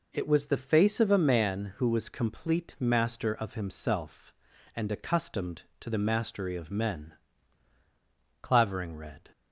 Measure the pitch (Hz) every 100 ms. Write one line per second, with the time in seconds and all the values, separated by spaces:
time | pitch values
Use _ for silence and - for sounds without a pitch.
0 | _ - 151 147 - 131 - 156 208 -
1 | 208 202 151 120 104 95 101 - 120 113
2 | - - 113 - 160 165 - - 120 120
3 | 113 - 113 107 110 113 101 - - 95
4 | 78 - - _ _ _ - - 107 104
5 | - 170 - 104 90 82 - _ - 110
6 | 104 113 117 - 92 90 80 101 113 82
7 | 76 - _ _ _ _ _ _ _ _
8 | _ _ _ _ - 123 110 95 87 78
9 | 78 71 - _ _